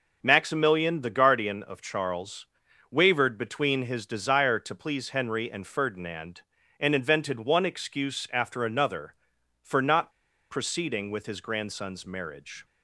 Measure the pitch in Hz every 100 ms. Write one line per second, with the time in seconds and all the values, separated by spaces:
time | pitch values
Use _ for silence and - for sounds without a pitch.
0 | _ _ 123 151 - 160 156 156 165 170
1 | 123 104 131 123 104 101 - 110 - 104
2 | 92 87 95 - - _ _ _ _ 131
3 | 185 160 131 104 117 - 147 135 123 120
4 | 101 110 101 139 135 110 - 98 156 143
5 | - 135 123 110 117 101 92 - 135 92
6 | 87 82 82 87 _ _ _ _ 147 143
7 | 123 156 143 120 110 170 185 - - 143
8 | 139 131 - 123 117 127 113 120 143 87
9 | 76 _ _ _ _ _ - 139 135 160
10 | - _ _ _ _ 139 - - 165 110
11 | 101 104 110 95 - 110 107 - 98 92
12 | 95 92 82 71 - - - _